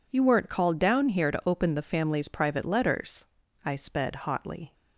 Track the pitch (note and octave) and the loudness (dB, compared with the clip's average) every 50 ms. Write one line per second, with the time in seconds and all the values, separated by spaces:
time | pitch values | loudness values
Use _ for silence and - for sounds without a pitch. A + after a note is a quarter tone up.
0 | _ _ - C4 C4 B3+ B3 G#3+ - - - - F3 F3 E3 D#3 F#3 F#3+ A#3+ C4+ | _ _ 0 2 4 6 6 4 2 0 -2 0 2 2 2 4 2 2 4 4
1 | C#4+ C#4 F#3+ F#3 D#3+ D3 D3 - - F3+ F3+ - - E3+ D3+ D3 D3 - - D#3+ | 2 2 2 2 0 0 0 0 0 -2 0 2 0 0 0 -2 -4 -2 -2 -2
2 | D#3+ D#3 D#3 D3 D3 - - - D#3 D3 D3 C#3+ - - F#3+ A#3 B3+ - - - | 0 0 0 -2 -4 -6 -2 -2 -2 0 0 -2 -4 0 -2 0 0 0 -2 -2
3 | - - - - - _ _ _ _ _ _ _ - D3+ C#3 C#3 - - _ D3 | -6 -12 -14 -14 -16 _ _ _ _ _ _ _ -6 -6 -6 -4 -6 -6 _ -4
4 | C3+ C3+ - - - D3+ C#3 - _ - D#3 E3+ E3 - _ _ _ _ _ | -4 -4 -6 -8 -6 -6 -6 -6 _ -10 -10 -10 -12 -16 _ _ _ _ _